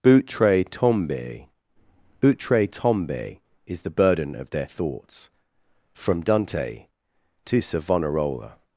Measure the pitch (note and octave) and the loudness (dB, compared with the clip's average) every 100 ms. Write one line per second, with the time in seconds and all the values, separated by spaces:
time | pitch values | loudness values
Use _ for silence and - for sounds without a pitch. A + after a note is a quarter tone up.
0 | B2+ C3 - - G#2+ F#2+ F#2 - B2 A2 | 8 6 4 0 4 4 0 0 0 0
1 | D#2 C2+ B1 A#1 C2+ _ _ _ _ _ | -2 -6 -8 -14 -18 _ _ _ _ _
2 | _ _ C3+ C3 - A#2 G2+ - A#2+ G#2+ | _ _ 2 2 0 0 0 0 0 0
3 | D#2+ C2 G1+ - _ _ - F2+ F2 D#2+ | -4 -8 -8 -14 _ _ -12 -10 -6 2
4 | F#2+ E2+ C#2+ B1+ C2+ D2+ C2+ - E2 A#1 | 4 4 -2 -8 -8 -8 -8 -6 -6 -6
5 | _ - - _ _ _ _ _ _ - | _ -20 -20 _ _ _ _ _ _ -6
6 | - E2+ E2+ G#2+ G2+ E2 B1 A1 - _ | -2 0 2 0 0 -6 -8 -10 -20 _
7 | _ _ _ _ - B2 - E2+ D2+ F2+ | _ _ _ _ -2 -2 -2 -6 -2 -2
8 | D#2 D2+ D2 B1+ G#1+ - _ | 0 -2 -4 -6 -12 -20 _